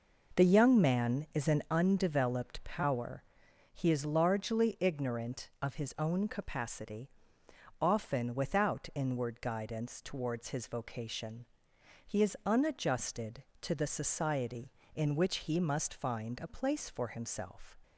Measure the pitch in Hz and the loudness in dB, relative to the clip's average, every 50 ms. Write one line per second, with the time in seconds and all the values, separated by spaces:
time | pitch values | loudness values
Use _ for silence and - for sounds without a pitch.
0 | _ _ _ _ _ _ - - 185 180 185 208 233 262 254 226 170 135 123 123 | _ _ _ _ _ _ 4 6 6 8 8 8 8 8 8 8 6 6 6 4
1 | 120 120 120 143 156 - - 147 139 160 151 151 - - 160 165 175 185 196 185 | 2 2 2 0 -2 -2 -4 0 2 4 2 2 2 0 0 2 4 4 4 4
2 | 196 175 147 143 127 123 123 123 123 - - - - - - - 170 143 135 120 | 2 2 2 2 2 2 0 -2 -4 -4 -8 -10 -8 -8 -4 0 0 0 0 0
3 | 120 - - - _ _ _ - - _ _ _ _ _ _ - - 170 160 143 | -2 -6 -10 -12 _ _ _ -20 -20 _ _ _ _ _ _ 0 2 2 2 2
4 | 143 151 151 160 165 180 196 202 - - 226 220 226 233 - _ - - 156 143 | 0 0 2 4 4 4 2 2 0 -2 2 2 2 2 2 _ 0 0 0 0
5 | 139 127 120 117 117 117 131 - - - _ _ - 139 - - 147 127 - - | -2 -2 -2 -2 -4 -4 -6 -8 -10 -14 _ _ -6 -6 -4 -4 -6 -6 -4 -4
6 | 156 160 175 185 202 214 - - - - - 139 120 117 - - 107 - 107 110 | -2 0 0 0 -2 -2 -4 -6 -6 -6 -4 -4 -4 -6 -6 -10 -10 -10 -8 -10
7 | 127 - - - - _ _ _ _ - - - - - - - 156 170 208 214 | -10 -14 -18 -20 -20 _ _ _ _ -20 -20 -20 -20 -20 -6 0 2 2 2 2
8 | - - - 123 117 120 120 131 135 - - 202 208 190 131 123 - - - 143 | 0 -2 -2 0 0 0 0 -2 -2 0 2 2 2 2 0 -4 -8 -8 -4 -2
9 | 135 131 127 120 123 120 117 - - 123 113 110 110 110 113 110 117 120 - - | 0 0 0 0 -2 -4 -4 -4 -6 -4 -4 -4 -6 -6 -6 -6 -6 -6 -10 -14
10 | _ - - 135 123 120 120 117 - - - 123 113 - - 120 113 - - 123 | _ -10 -6 -4 -2 -2 -4 -4 -6 -6 -6 -6 -6 -6 -8 -8 -8 -8 -10 -10
11 | 117 110 - - 117 110 113 117 120 _ _ _ _ _ _ _ _ - - - | -8 -6 -8 -8 -8 -8 -10 -12 -16 _ _ _ _ _ _ _ _ -20 -20 -20
12 | _ - - 202 214 196 - - - 190 214 254 285 320 262 - - 165 131 127 | _ -4 2 2 2 2 0 -4 -2 2 2 4 2 2 -2 -2 0 0 0 0
13 | - - - 123 113 110 117 139 - _ _ - - - 170 139 151 - - - | -2 -6 -6 -8 -8 -8 -10 -14 -20 _ _ -14 -6 -4 -2 -2 -2 -2 -2 -4
14 | 147 - - - 170 156 151 139 123 113 123 120 - - _ - _ - - 139 | -4 -4 -2 -2 -2 0 0 0 -2 -4 -6 -10 -12 -12 _ -20 _ -14 -4 -2
15 | 156 147 143 147 180 190 - - - - 156 175 180 151 143 156 - - - - | 0 0 2 2 2 0 0 -4 -4 -2 0 0 2 2 0 -2 -2 -6 -8 -4
16 | - 127 120 110 110 113 123 - 135 - - - - 269 302 285 - - - - | -4 -2 -2 -2 -4 -6 -6 -8 -8 -10 -8 -4 -2 -2 -2 -2 -4 -10 -4 -4
17 | 123 110 - 120 117 - - - 92 92 - - - - - - - _ _ | -4 -4 -4 -8 -8 -6 -6 -6 -8 -8 -10 -16 -18 -18 -20 -20 -20 _ _